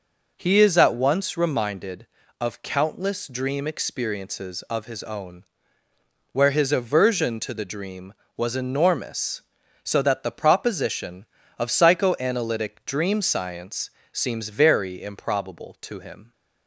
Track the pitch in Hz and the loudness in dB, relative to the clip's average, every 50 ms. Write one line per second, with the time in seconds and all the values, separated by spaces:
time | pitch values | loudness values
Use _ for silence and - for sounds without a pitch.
0 | _ _ _ _ _ _ _ _ - 175 190 208 214 202 156 170 156 123 107 120 | _ _ _ _ _ _ _ _ 0 4 6 6 6 6 8 6 6 6 4 2
1 | 127 135 160 196 190 - - 165 170 165 143 120 107 104 101 95 98 95 92 90 | 2 2 2 2 -2 -4 -2 -2 -2 0 0 0 -2 -2 -4 -6 -8 -8 -10 -10
2 | - _ _ _ _ _ _ _ 123 120 - - - - - 143 147 156 - - | -14 _ _ _ _ _ _ _ -4 -4 -4 -6 -12 -2 0 0 0 0 -2 -4
3 | 185 196 196 - - - 123 123 131 135 139 143 143 151 - - - - _ 131 | -6 -6 -4 -6 -10 -10 -6 -4 -4 -2 -2 -4 -4 -6 -6 -6 -6 -6 _ -4
4 | 120 110 104 98 98 98 - - 98 92 90 - - _ 117 113 104 120 117 104 | -4 -4 -4 -6 -6 -10 -8 -8 -8 -8 -8 -10 -8 _ -6 -6 -6 -6 -10 -10
5 | - - 107 104 95 90 90 87 95 _ _ _ _ _ _ _ _ _ _ _ | -8 -8 -8 -8 -8 -12 -14 -18 _ _ _ _ _ _ _ _ _ _ _ _
6 | _ _ _ _ _ _ _ 127 139 143 135 151 143 127 143 131 120 113 139 160 | _ _ _ _ _ _ _ 4 4 4 4 2 2 2 0 -2 0 2 4 4
7 | 190 226 208 170 165 123 113 113 - - 117 104 104 92 - 101 98 95 92 92 | 4 4 4 2 -2 -2 -2 -4 -6 -6 -6 -6 -6 -6 -6 -8 -8 -8 -10 -10
8 | 92 95 - _ _ _ _ - 117 120 113 131 127 127 131 139 165 185 170 123 | -12 -16 -18 _ _ _ _ -4 -2 -2 -2 -2 -4 -2 0 2 4 4 2 0
9 | 80 60 - - - - - - _ _ _ _ _ _ _ _ _ - - 147 | -4 -8 -8 -6 -6 -6 -6 -10 _ _ _ _ _ _ _ _ _ 0 0 2
10 | 131 139 131 - - 120 - - - 151 170 190 - 240 208 156 131 113 - - | 2 2 0 0 -2 -8 -6 2 4 4 4 4 2 -2 0 0 -2 -2 -2 -4
11 | 104 90 90 92 104 _ _ _ _ _ _ - 120 120 - - 175 170 180 175 | -8 -10 -10 -14 -18 _ _ _ _ _ _ -4 -2 0 4 6 8 6 6 6
12 | 202 185 180 - 127 127 123 123 117 113 113 107 110 104 _ _ _ - 131 143 | 2 0 0 0 -2 -2 -2 -2 -2 -2 -2 -2 -2 -4 _ _ _ -6 -2 -2
13 | 165 185 208 110 101 - - 98 92 90 87 87 90 95 - - - - _ _ | 0 0 0 0 0 0 -2 -2 -2 -4 -6 -8 -10 -10 -8 -8 -8 -8 _ _
14 | _ _ _ - - 131 117 113 107 104 104 113 147 160 143 110 98 95 92 - | _ _ _ -2 -2 0 -2 -4 -6 -8 2 4 6 6 6 4 0 -4 -6 -8
15 | 95 104 101 - - - 107 101 92 95 87 - - - - _ - - 107 95 | -8 -10 -10 -6 -4 -2 -2 -2 -2 -6 -12 -12 -14 -14 -14 _ -12 -12 -10 -10
16 | 90 92 82 85 110 120 _ _ _ _ _ _ _ | -10 -12 -16 -16 -18 _ _ _ _ _ _ _ _